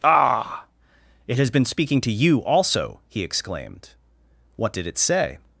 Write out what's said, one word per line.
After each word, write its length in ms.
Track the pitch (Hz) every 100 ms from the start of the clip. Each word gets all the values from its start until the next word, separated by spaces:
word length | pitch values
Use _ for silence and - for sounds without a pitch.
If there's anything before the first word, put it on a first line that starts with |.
"Ah! 600 | 151 156 135 113 - - - _ _ _ _ _ -
It 100 | 123
has 140 | 135
been 140 | 143
speaking 360 | 120 - 147 139
to 100 | 120
you 280 | 104 160 139
also!" 600 | 98 160 202 101 60 - _
he 160 | 110
exclaimed. 680 | 87 - - 85 55 50 - _ _ _ _ _ _
"What 180 | - 110
did 140 | 95 85
it 100 | -
say?" 400 | - 185 71 65 _ _